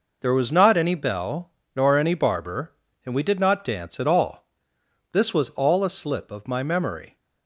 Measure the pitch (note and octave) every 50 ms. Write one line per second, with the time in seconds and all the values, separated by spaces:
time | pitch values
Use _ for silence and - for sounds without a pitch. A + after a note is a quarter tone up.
0 | _ _ _ _ - B2+ B2+ C3 B2 A#2 D3+ F3 G3 A3 G#3+ F3 D#3+ E3+ F3+ D3+
1 | C#3 B2 G2+ F2+ F2 G2+ C3 E3+ F3 _ _ _ _ _ _ C3 C3+ C#3+ C#3+ C#3+
2 | D3+ E3+ F3+ D#3 D3 A#2+ F#2 F2 D#2 F2+ F2+ A#2+ D#3+ - _ _ _ _ _ _
3 | _ C3 B2 C3+ D3+ - G3+ F#3 F#3+ F#3+ G3 G3 - C3 A2 F2+ E2+ E2+ - -
4 | B2+ C#3+ E3+ F3+ A#2+ D#2+ - - _ _ _ _ _ _ _ _ _ _ _ _
5 | _ _ - F#3 A3+ - - E3 C3+ - _ - C3+ C#3+ E3+ F#3 G3+ F3+ - -
6 | - D3 C#3 F#2 - _ G#2+ G#2 - - B2+ B2+ C3 D3+ E3+ F#3 F3 A2 F2 D#2+
7 | D2+ - _ _ _ _ _ _ _